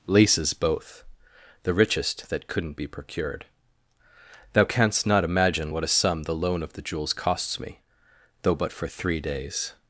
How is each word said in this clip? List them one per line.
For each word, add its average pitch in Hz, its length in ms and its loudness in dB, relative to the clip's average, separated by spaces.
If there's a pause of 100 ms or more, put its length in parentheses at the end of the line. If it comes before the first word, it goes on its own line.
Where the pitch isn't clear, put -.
Laces 95 460 6
both, - 500 -2 (600)
the 90 100 0
richest - 560 0
that - 180 -6
couldn't 82 300 -6
be 73 120 -6
procured. 73 580 -8 (1080)
Thou 104 100 6
canst 110 440 2
not 104 180 4
imagine 82 500 2
what 80 120 -2
a 80 40 -4
sum 87 360 0
the 82 100 -2
loan 87 280 0
of 78 100 -8
the - 100 -12
jewels 78 320 -4
costs - 460 -2
me, - 200 -12 (600)
though 90 120 4
but 80 180 -2
for - 160 -6
three 82 320 -2
days. 71 540 -6 (160)